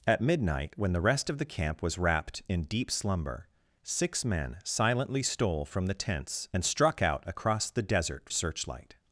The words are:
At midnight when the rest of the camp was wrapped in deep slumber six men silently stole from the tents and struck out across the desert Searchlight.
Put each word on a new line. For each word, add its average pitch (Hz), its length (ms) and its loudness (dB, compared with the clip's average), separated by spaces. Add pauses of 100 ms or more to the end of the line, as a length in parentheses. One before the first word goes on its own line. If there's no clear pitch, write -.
At 110 120 4
midnight 98 580 0
when 98 160 2
the 87 80 2
rest 127 280 2
of 147 80 -4
the 147 80 -2
camp 78 380 -2
was 85 160 -2
wrapped 82 500 2
in 87 140 2
deep 110 260 -2
slumber 80 580 -2 (360)
six - 400 -2
men 82 400 0
silently 123 600 0
stole 82 420 0
from 92 220 -2
the 98 80 0
tents - 580 -4
and 90 100 2
struck - 380 2
out 78 240 2
across 107 460 -2
the 120 100 0
desert 90 480 0
Searchlight. - 680 -4 (140)